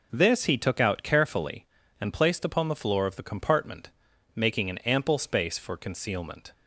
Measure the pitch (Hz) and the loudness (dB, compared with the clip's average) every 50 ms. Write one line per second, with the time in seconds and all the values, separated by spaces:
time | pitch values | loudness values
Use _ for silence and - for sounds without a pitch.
0 | _ _ - 120 175 220 247 - - - 143 120 - 143 123 - 127 107 147 - | _ _ 0 2 4 4 4 2 2 0 0 2 2 0 2 4 2 2 2 0
1 | - - 151 151 156 - - 95 78 71 - - _ _ _ _ _ _ _ _ | 0 2 4 4 4 2 0 -4 -4 -4 -8 -12 _ _ _ _ _ _ _ _
2 | 107 104 - - 156 170 175 - - 165 - 170 160 156 151 - - 110 101 98 | -6 -6 2 2 2 2 2 0 -6 -2 -2 0 0 0 -4 -2 0 0 2 2
3 | 98 95 92 - - - 110 95 - - 156 147 - - - - - - _ _ | 2 0 -4 -8 -10 -8 -8 -4 2 2 2 2 2 -6 -14 -14 -16 -20 _ _
4 | _ _ _ _ _ _ _ 113 113 113 - - 101 92 90 - - 117 127 135 | _ _ _ _ _ _ _ 2 2 2 2 0 -4 -4 -6 -4 0 2 2 2
5 | 139 - 151 135 - - - 104 87 - - - - - 90 - - 101 87 - | 2 2 0 0 0 0 0 0 0 0 -6 -8 -8 -8 -10 -8 -6 -8 -8 -6
6 | - 110 95 90 85 - - - _ - _ _ _ | -6 -6 -6 -6 -6 -8 -12 -14 _ -20 _ _ _